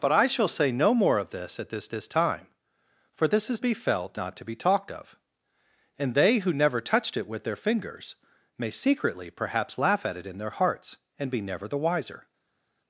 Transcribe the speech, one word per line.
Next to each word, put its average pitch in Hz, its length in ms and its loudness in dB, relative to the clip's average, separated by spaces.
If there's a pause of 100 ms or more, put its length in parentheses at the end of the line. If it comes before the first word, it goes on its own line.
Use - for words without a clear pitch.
"But 139 100 2
I 185 140 6
shall 240 220 2
say 143 240 2
no 156 240 4
more 160 240 4
of 95 100 -4
this 90 300 -8
at 107 100 -8
this 107 200 -6
this 110 180 -6
time; 156 420 0 (680)
for - 120 2
this 208 240 2
is 233 80 0
be 240 160 0
felt 95 460 -2
not 92 220 -4
to - 60 -14
be 113 120 -8
talked 190 340 2
of; - 260 -12 (800)
and 131 160 -2
they 185 240 6
who 185 160 0
never 139 260 2
touched - 380 0
it 92 100 -4
with 107 160 -6
their 110 100 -2
fingers 180 600 -4 (400)
may 117 140 -4
secretly 101 600 -2
perhaps - 480 -4
laugh 180 280 2
at 90 100 -2
it 90 100 -10
in 92 120 -10
their 107 120 -6
hearts - 460 -2 (220)
and 135 120 -4
be 120 100 0
never 98 260 -6
the 143 100 -4
wiser." 151 500 -4 (640)